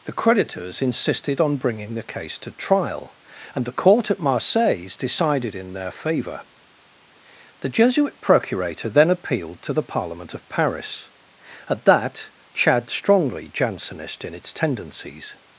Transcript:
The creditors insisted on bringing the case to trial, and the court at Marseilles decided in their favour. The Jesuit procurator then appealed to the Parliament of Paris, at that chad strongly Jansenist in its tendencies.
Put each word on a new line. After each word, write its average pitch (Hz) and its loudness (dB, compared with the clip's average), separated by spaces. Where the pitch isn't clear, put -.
The 151 -6
creditors 143 0
insisted 135 -2
on 147 2
bringing 110 -2
the 113 -6
case - -10
to - -12
trial, 95 -2
and 127 -2
the - -6
court - 4
at 185 0
Marseilles 135 0
decided 135 0
in 92 -10
their 92 -6
favour. 131 -4
The 147 -4
Jesuit 247 2
procurator 95 2
then 147 6
appealed 87 -2
to - -6
the 143 0
Parliament 87 -6
of - -12
Paris, - -2
at - -2
that 131 4
chad 123 4
strongly 117 2
Jansenist 87 -4
in 85 -8
its - -12
tendencies. 82 -6